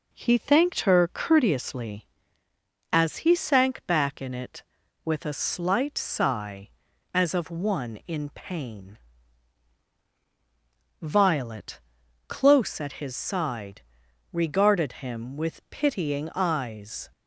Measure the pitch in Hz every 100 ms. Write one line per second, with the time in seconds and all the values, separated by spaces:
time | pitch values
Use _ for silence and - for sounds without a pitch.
0 | _ - - 240 - 294 349 - - 180
1 | 175 - - 320 240 131 - 127 117 104
2 | _ _ _ _ _ _ _ _ _ 165
3 | 165 - 320 349 - 262 262 - - 165
4 | 143 - 131 123 127 - _ _ _ _
5 | - 156 151 143 - - 175 208 285 -
6 | - - 165 117 104 98 101 _ _ _
7 | _ 180 175 180 160 165 202 175 120 110
8 | - 156 147 - - 175 127 107 95 101
9 | _ _ _ _ _ _ _ _ _ _
10 | _ _ _ _ _ _ _ _ _ _
11 | 156 202 196 151 120 110 - - _ _
12 | _ _ _ - 277 285 202 - 143 -
13 | 135 - - 190 151 117 101 - _ _
14 | _ _ _ 170 165 180 208 196 143 -
15 | 131 117 120 143 160 - _ - 294 -
16 | 151 143 156 - 180 156 120 107 104 -
17 | - _